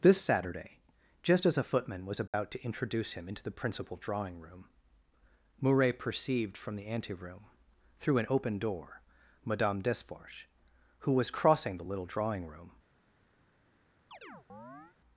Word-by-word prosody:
This 190 +2 +10
Saturday, 90 - 0 0.4
just 180 +2 +5
as 165 -5 +6
a - - +2
footman 120 -9 -2
was 100 0 -2
about 105 -2 -2
to - - -8
introduce 115 -2 -2
him 90 0 -10
into 105 - -9
the - - -7
principal - - -4
drawing 100 -4 -5
room, 90 +3 -18 0.9
Mouret 130 -2 +5
perceived 115 -8 0
from 105 - -8
the 100 0 -9
anteroom, 100 -4 -7 0.5
through 145 -4 +3
an 115 - +2
open 120 -6 +1
door, 95 -10 -5 0.4
Madame 100 -1 0
Desforges, 120 +1 -4 0.5
who 140 - -1
was 130 -3 +4
crossing 155 - +5
the 85 +2 -11
little 95 -1 -5
drawing 105 0 -3
room. 85 +3 -17
105 Hz, 135 wpm, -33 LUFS, 95-130 Hz, 0.9 s, This